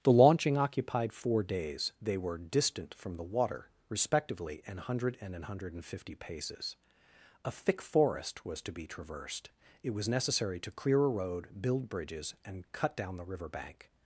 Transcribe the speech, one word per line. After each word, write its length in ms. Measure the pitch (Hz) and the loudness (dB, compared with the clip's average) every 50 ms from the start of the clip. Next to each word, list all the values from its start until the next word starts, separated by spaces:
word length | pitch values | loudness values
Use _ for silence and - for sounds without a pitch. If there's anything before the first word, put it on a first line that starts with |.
| _ | _
The 80 | 139 | 8
launching 460 | 123 120 127 147 165 160 - 156 143 | 10 12 12 10 10 8 4 2 2
occupied 560 | 143 139 139 - 135 - - - 123 117 107 - | 2 2 0 0 -4 -4 -2 -2 -2 -2 -2 -6
four 300 | - - 123 117 110 98 | -4 -2 2 2 2 2
days. 480 | 92 98 92 82 76 71 69 - - - _ | 0 -2 -2 -2 -4 -4 -4 -6 -6 -6 _
They 160 | 107 107 98 | -4 -2 -2
were 220 | 95 90 87 85 82 | -2 -2 -4 -4 -6
distant 560 | 85 82 - 139 143 - - - 85 76 - | -8 0 0 2 2 2 -2 -4 -12 -12 -14
from 220 | - - 98 87 | -10 -8 -8 -6
the 60 | 85 85 | -6 -8
water 440 | 87 101 123 123 - - 62 - - _ _ _ | -4 0 0 0 0 -2 -8 -10 -16 _ _ _
respectively 760 | _ 110 101 - - - 151 - - 98 85 87 78 76 78 - | _ -2 -2 0 2 2 2 2 0 -8 -6 -6 -6 -6 -8 -10
an 140 | - 98 95 | -10 -10 -8
hundred 360 | - - 123 120 120 123 123 - | -4 -4 -2 0 0 -2 -2 -4
and 160 | 101 95 90 | -10 -8 -8
an 80 | 85 76 | -8 -8
hundred 300 | - 101 92 95 87 82 | -8 -8 -6 -8 -8 -8
and 100 | 85 85 | -10 -8
fifty 320 | - - 87 - - - | -8 -10 -10 -10 -12 -14
paces. 600 | - - - 85 76 - - - - - - - _ _ _ _ _ _ _ - - - - _ _ _ | -12 -10 -10 -8 -8 -8 -10 -8 -8 -8 -8 -8 _ _ _ _ _ _ _ -20 -20 -20 -20 _ _ _
A 80 | - | -8
thick 300 | - - - - 190 - | -8 0 2 2 2 2
forest 640 | - - - 156 151 127 73 69 - - - - - | -6 2 6 6 6 6 4 -2 -6 -8 -10 -10 -8
was 160 | 85 80 76 | -8 -8 -6
to 100 | - - | -6 -8
be 160 | 80 85 80 | -8 -8 -10
traversed. 640 | 78 - - 78 78 78 71 71 - - - - - _ _ _ - - _ - | -10 -10 -12 -10 -10 -10 -10 -8 -10 -10 -10 -12 -14 _ _ _ -20 -20 _ -6
It 60 | 135 | -4
was 180 | 107 104 101 | -2 -2 0
necessary 540 | 110 120 131 - - - - 117 98 92 85 | 0 0 0 0 0 0 0 0 -2 -2 -6
to 100 | - 110 | -8 -10
clear 320 | - - - 143 135 139 143 | -12 -2 2 4 4 6 4
a 60 | 139 | 4
road, 520 | 120 101 92 92 87 87 82 - - 101 | 2 0 -2 -2 -4 -6 -6 -8 -10 -4
build 280 | 95 123 127 135 127 107 | 0 0 0 0 -2 -4
bridges, 440 | 107 92 80 80 82 78 76 - - _ _ | -6 -6 -6 -6 -8 -8 -8 -10 -12 _ _
and 260 | 104 95 92 90 _ | -10 -10 -10 -10 _
cut 240 | - - - 151 - | -4 -2 -2 -2 -2
down 220 | - 101 92 92 | -4 -6 -6 -6
the 80 | 90 87 | -8 -8
river 240 | 92 95 87 85 78 | -8 -8 -8 -8 -8
bank. 420 | 73 73 67 73 73 _ - _ _ _ _ | -8 -8 -10 -10 -14 _ -20 _ _ _ _